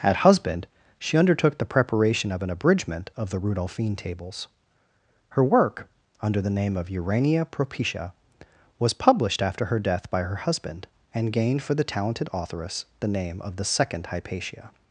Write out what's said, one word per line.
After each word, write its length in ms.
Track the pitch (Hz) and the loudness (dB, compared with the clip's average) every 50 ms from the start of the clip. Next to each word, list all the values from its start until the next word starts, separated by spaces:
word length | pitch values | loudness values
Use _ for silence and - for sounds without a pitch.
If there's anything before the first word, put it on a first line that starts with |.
| - | 4
At 140 | 98 95 | 2 2
husband, 500 | - - 190 196 185 - 87 82 85 - _ _ _ _ _ _ | 8 8 8 8 8 2 -4 -4 -4 -8 _ _ _ _ _ _
she 200 | _ - - - | _ -6 0 4
undertook 420 | 156 175 180 170 - - 151 143 - | 4 6 4 4 4 4 2 2 0
the 60 | 143 | -6
preparation 680 | - - 135 120 - 113 107 110 110 113 - - 104 | 2 2 2 2 4 4 4 4 4 2 0 -2 -4
of 100 | 92 90 | -4 -4
an 80 | 98 92 | -4 -4
abridgment 600 | 87 87 - 160 190 185 - - 82 82 92 - _ | -6 2 4 4 4 4 0 -6 -8 -8 -10 -12 _
of 140 | - 110 98 | -8 -6 -4
the 100 | 101 92 | -4 -2
Rudolphine 560 | 92 104 101 95 90 92 - - 113 110 101 | -2 -2 -2 -2 -4 -4 -4 -4 -4 -4 -4
Tables. 520 | - - 95 87 87 87 92 98 - - _ _ _ _ _ _ _ _ _ _ _ _ _ _ _ _ _ | -4 -6 -8 -8 -8 -10 -12 -12 -12 -14 _ _ _ _ _ _ _ _ _ _ _ _ _ _ _ _ _
Her 140 | - 139 131 | 2 2 4
work, 440 | 135 208 247 180 110 - - - _ _ _ _ _ _ _ | 6 6 4 4 4 0 -8 -18 _ _ _ _ _ _ _
under 180 | - 107 101 104 | -2 0 0 2
the 120 | 95 101 | 2 2
name 240 | 101 98 101 101 98 | 0 0 0 0 0
of 140 | 92 85 90 | -2 -4 -4
Urania 540 | 98 92 85 90 104 117 135 147 160 165 160 | -4 -4 -2 0 0 2 2 2 2 0 -2
Propitia, 680 | _ - - 135 - - - 117 - - 90 82 95 - _ _ _ _ _ - _ _ _ _ _ _ _ | _ -2 -4 -4 -4 -2 -4 -4 -4 -4 -6 -10 -10 -12 _ _ _ _ _ -20 _ _ _ _ _ _ _
was 160 | 120 113 - | 0 0 0
published 480 | _ - 135 135 208 120 98 - - | _ 4 4 4 4 2 -2 0 0
after 240 | 98 95 92 - 120 | -2 -2 0 -2 -2
her 140 | 87 117 110 | -2 -2 0
death 300 | 101 101 90 90 - - | 0 0 0 0 -2 -2
by 120 | - 92 | -2 -2
her 240 | 90 90 98 98 - | -2 -2 -4 -4 -2
husband, 400 | 165 165 - - - 80 87 - _ _ _ _ _ - | -4 -4 -2 -6 -10 -10 -10 -14 _ _ _ _ _ -4
and 180 | 117 113 113 | -2 -2 0
gained 320 | 104 117 113 120 131 143 - | 0 2 2 2 0 -2 -2
for 100 | - 147 | -2 -2
the 100 | 127 120 | -2 -2
talented 460 | - - 104 98 110 117 - - - | -2 -2 -2 -2 -2 -2 -4 -6 -6
authoress 540 | - 92 85 - - 85 82 87 - - - _ _ _ | -4 -6 -6 -6 -6 -8 -8 -8 -8 -10 -12 _ _ _
the 80 | 113 104 | -4 -2
name 320 | 101 98 90 87 85 92 | -2 -2 -4 -6 -8 -8
of 160 | - 101 90 | -10 -10 -8
"The 80 | 92 95 | -6 -4
second 440 | - - - 139 - - 85 90 - | -4 0 0 0 -2 -2 -8 -8 -6
Hypatia." 640 | - 87 - - 95 92 - - - - - - _ _ _ _ | -8 -8 -6 -6 -8 -8 -8 -10 -14 -14 -20 -20 _ _ _ _